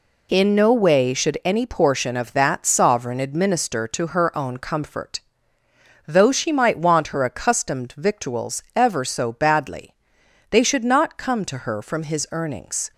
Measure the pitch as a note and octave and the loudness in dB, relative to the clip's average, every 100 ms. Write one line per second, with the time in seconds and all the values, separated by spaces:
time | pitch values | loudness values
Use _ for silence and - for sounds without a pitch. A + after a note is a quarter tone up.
0 | _ _ _ F#3 G3+ G#3 G#3+ B3 F#3+ C#3+ | _ _ _ 2 4 4 4 4 4 4
1 | B2+ C3 D#3+ C#3 F3+ G#3+ B3 - D#3 C3 | 2 0 -2 -2 -2 -2 -4 0 2 2
2 | B2+ B2 A#2+ C#3 C#3 E3+ - - E3+ A#2+ | -4 -4 -4 0 0 0 -2 2 4 2
3 | B2 B2+ C3+ D3+ G3 E3+ - A#2 A2+ - | -2 -6 -4 -2 0 0 -2 -4 -6 -6
4 | E3 F3+ E3+ D3+ C3 B2+ - D#3 D3 - | -4 0 0 -2 -6 -8 -6 -6 -4 -10
5 | - - _ _ _ _ _ _ _ _ | -10 -14 _ _ _ _ _ _ _ _
6 | - D#3+ A3 C4+ - C#4 A#3 D3 E3+ E3 | 0 4 4 2 -2 2 2 2 4 4
7 | D#3 C#3+ B2 - - A#3 - C3+ A#2+ - | 2 -2 -2 0 0 0 -2 -6 -8 -4
8 | F#3 - D3 A#2 A2 - - - B3 E3+ | -4 -4 -6 -6 -6 -10 -6 0 2 0
9 | B2+ - A#2+ A#2 D3+ D#3 C#3 E2+ - _ | -4 -4 -4 0 2 2 -2 -14 -16 _
10 | _ _ _ _ _ G#3+ B3 C#4 A#3 C4+ | _ _ _ _ _ 2 2 0 2 2
11 | D#4+ - - A#3+ - B2+ - G#2+ - D#3+ | 2 -4 -6 -4 -4 -8 -6 -6 -6 -8
12 | D3+ D#3 C#3 E3 D#3+ G#2+ - - - | -4 -6 -4 -6 -6 -8 -8 -8 -8